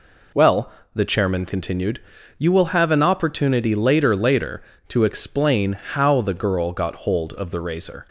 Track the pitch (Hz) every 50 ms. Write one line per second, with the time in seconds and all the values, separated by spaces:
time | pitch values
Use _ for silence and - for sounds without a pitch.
0 | _ - - - - _ _ 131 156 143 90 - - - - - _ _ _ 110
1 | 104 - - 113 101 92 95 92 92 - - 95 - - 92 90 92 101 123 -
2 | - - - - - - - _ 143 170 180 190 180 165 - 175 165 156 160 147
3 | 147 170 190 190 - 156 - - 143 139 131 123 110 113 107 104 110 127 147 156
4 | 147 123 104 95 104 131 139 123 - 64 - - - - - _ _ _ - 123
5 | 110 104 - - - - - 139 147 151 135 107 98 98 98 98 - - - 147
6 | 139 147 143 131 110 101 92 90 - 101 95 90 85 87 87 92 87 82 - -
7 | - 107 95 85 80 82 - - 98 85 90 85 85 87 80 82 80 - - -
8 | - _